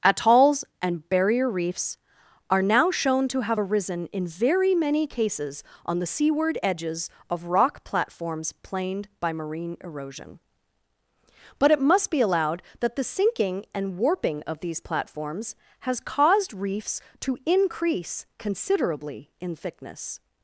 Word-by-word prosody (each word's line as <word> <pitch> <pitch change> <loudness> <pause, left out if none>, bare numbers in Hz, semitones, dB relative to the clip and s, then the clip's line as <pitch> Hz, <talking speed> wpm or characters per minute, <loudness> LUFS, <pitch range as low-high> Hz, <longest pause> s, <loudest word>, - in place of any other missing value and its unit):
Atolls 250 +9 +7 0.2
and 175 -3 -3
barrier 220 +8 +3
reefs 180 -2 -2 0.5
are 190 0 +4
now 230 - +6
shown 265 -7 +2
to 260 0 -1
have 225 -1 0
arisen 195 -4 -1
in 185 -3 -3
very 325 - +3
many 305 -2 +2
cases 205 - -3 0.2
on 175 0 -1
the 180 - -2
seaward 310 - +1
edges 165 -2 -2 0.2
of 175 0 -3
rock 185 +10 +3
platforms 160 -2 -3
planed 190 +1 -5
by 170 -1 0
marine 160 +2 -6
erosion; 140 -5 -11 1.2
but 290 +2 +7
it 300 -3 +6
must 360 +9 +5
be 305 - +1
allowed 170 -6 +2 0.2
that 235 +1 -1
the 270 - -1
sinking 215 - 0
and 195 -2 -4
warping 225 - 0
of 160 - -4
these 165 -2 -5
platforms 170 +9 -5 0.3
has 255 -2 -2
caused 350 - +3
reefs 200 +1 -4 0.2
to 260 -2 -2
increase 340 - +1
considerably 165 - -2
in 175 -2 -5
thickness. - - -9
200 Hz, 135 wpm, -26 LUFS, 170-270 Hz, 1.2 s, Atolls